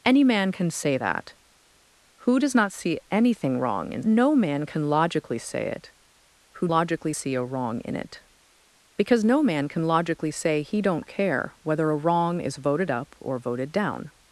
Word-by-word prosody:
Any 260 +4 +7
man 205 -7 +4
can 180 -2 -2
say 145 -4 0
that 105 -8 -3 0.9
who 250 +2 +4
does 285 -1 +1
not 210 -5 +4
see 170 -5 -3
anything 200 - +2
wrong 130 - -2
in 250 - -7
no 240 +7 +5
man 150 - +2
can 150 -1 -3
logically 155 -5 +1
say - - -5
it - - -9 0.6
who 180 - -3
logically 165 -1 +1
see 140 -3 -3
a 125 - -1
wrong 125 -2 -4
in - - -7
it; - - -11 0.8
because 220 +2 +4
no 260 +7 +5
man 150 - +1
can 165 +2 -3
logically 165 -1 +1
say 150 -1 0
he 210 +8 -2
don't 190 -7 0
care 195 -3 -2
whether 155 -1 0
a 155 - +1
wrong 170 +2 +1
is 140 -1 -5
voted 145 +7 0
up 140 +4 -5
or 130 -1 -5
voted 125 +3 -5
down. 205 +3 -2
165 Hz, 180 wpm, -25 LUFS, 145-205 Hz, 0.9 s, Any